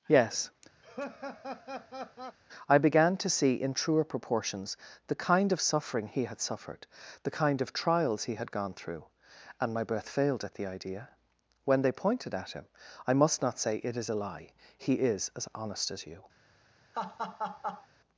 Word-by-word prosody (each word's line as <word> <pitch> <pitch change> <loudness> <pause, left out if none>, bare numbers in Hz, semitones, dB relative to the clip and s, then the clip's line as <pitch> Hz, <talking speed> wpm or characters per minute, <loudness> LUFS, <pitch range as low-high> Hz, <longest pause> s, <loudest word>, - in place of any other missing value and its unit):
Yes, - - +5 2.2
I 140 - +10
began 160 +4 +6
to 190 - -2
see 140 -6 +5
in 135 +3 -2
truer 155 +3 +3
proportions 110 -7 -3 0.3
the - - -1
kind 190 +3 +4
of 185 - +2
suffering 150 -8 +1
he 100 - -2
had - - -10
suffered, - - -5 0.4
the - - -2
kind 145 -3 +2
of 130 - -2
trials 165 -10 +2
he 120 - -3
had 115 +2 -7
gone 100 -3 -4
through, 85 -3 -10 0.6
and 120 -3 0
my 115 0 -1
breath 110 -1 -4
failed 140 -4 +1
at - - -11
the 100 - -5
idea. 95 0 -9 0.6
When 135 0 +5
they 135 -1 +3
pointed 200 - -1
at 95 +1 -6
him - - -12 0.4
I 125 - +4
must 150 +4 +5
not 125 -4 0
say, 110 -2 0
"It 120 0 -4
is 115 -1 -4
a 115 - 0
lie; 100 -1 -7 0.2
he - - 0
is - - +1
as - - -5
honest 110 -3 -3
as - - -9
you." - - -16
130 Hz, 160 wpm, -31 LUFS, 105-155 Hz, 2.2 s, I